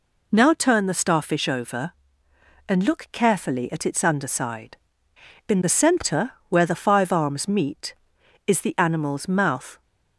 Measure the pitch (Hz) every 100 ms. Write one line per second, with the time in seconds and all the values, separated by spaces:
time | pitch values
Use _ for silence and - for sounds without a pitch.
0 | _ _ _ 208 269 330 - 220 190 180
1 | - 165 - 151 - 127 120 120 156 _
2 | _ _ _ _ _ _ - 185 208 339
3 | - - 233 196 - 127 123 156 - -
4 | 175 147 139 - 123 113 110 - _ _
5 | _ _ - - - 196 180 - 311 359
6 | - 147 214 - _ 175 175 175 - 202
7 | 185 180 147 143 - 202 143 - - -
8 | _ _ _ _ - 196 220 - 170 160
9 | 147 143 - 185 190 127 - - _ _
10 | _